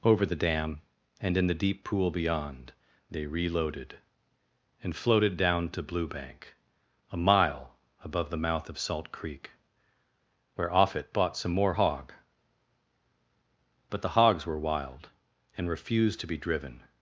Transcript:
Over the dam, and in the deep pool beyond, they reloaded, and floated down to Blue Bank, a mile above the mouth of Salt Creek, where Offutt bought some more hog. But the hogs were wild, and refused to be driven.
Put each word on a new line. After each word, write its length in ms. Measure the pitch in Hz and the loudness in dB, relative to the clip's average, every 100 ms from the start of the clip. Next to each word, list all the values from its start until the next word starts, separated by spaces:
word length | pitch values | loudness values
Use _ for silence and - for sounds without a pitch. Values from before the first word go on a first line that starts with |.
Over 220 | 117 104 | 6 4
the 100 | 95 | 4
dam, 460 | 78 85 80 78 78 _ _ _ _ | 2 0 0 -2 -6 _ _ _ _
and 180 | 98 90 | 0 2
in 100 | 90 | 2
the 60 | |
deep 300 | 82 101 95 | 2 0 -2
pool 260 | - 98 90 | -4 0 0
beyond, 640 | 85 82 82 73 67 64 _ _ _ _ | 0 0 0 -4 -10 -16 _ _ _ _
they 180 | 82 73 | -8 -4
reloaded, 720 | 82 87 82 78 71 64 - _ _ _ _ _ _ _ _ | -2 0 0 -2 -4 -14 -18 _ _ _ _ _ _ _ _
and 140 | 92 - | -8 -2
floated 400 | 120 110 104 90 | 2 4 4 2
down 340 | 90 87 82 | 2 2 -2
to 120 | 90 | -6
Blue 260 | 76 87 80 | -6 -4 -4
Bank, 460 | 73 67 - - _ _ _ _ _ _ | -6 -12 -16 -20 _ _ _ _ _ _
a 60 | 90 | 0
mile 580 | 90 101 82 65 - _ _ _ | 4 6 4 0 -14 _ _ _
above 280 | 82 87 78 | -4 -4 -2
the 80 | 82 | -2
mouth 320 | 82 82 - | -2 -2 -4
of 80 | 69 | -10
Salt 340 | - 80 80 | -6 -6 -6
Creek, 400 | - 82 71 - _ _ _ _ _ _ _ _ _ _ - | -10 -10 -10 -16 _ _ _ _ _ _ _ _ _ _ -6
where 160 | 87 | 0
Offutt 400 | 92 95 - - | 4 4 2 -4
bought 240 | 104 90 - | 0 0 0
some 160 | 87 | -2
more 220 | 87 98 | 2 2
hog. 400 | 90 92 71 67 - _ _ _ _ _ _ _ _ _ _ _ _ _ _ _ _ _ | 4 2 0 -10 -20 _ _ _ _ _ _ _ _ _ _ _ _ _ _ _ _ _
But 120 | 104 | -4
the 80 | 90 | 0
hogs 360 | 113 117 98 85 | 6 6 4 -4
were 120 | 78 | -2
wild, 500 | 78 76 67 65 - _ _ _ _ - | -2 -2 -4 -12 -20 _ _ _ _ -6
and 120 | 87 | -4
refused 520 | 82 - 113 110 101 | -4 0 2 2 0
to 80 | 85 | -6
be 100 | 80 | -6
driven. 460 | 87 78 71 62 - _ | -2 -2 -4 -14 -20 _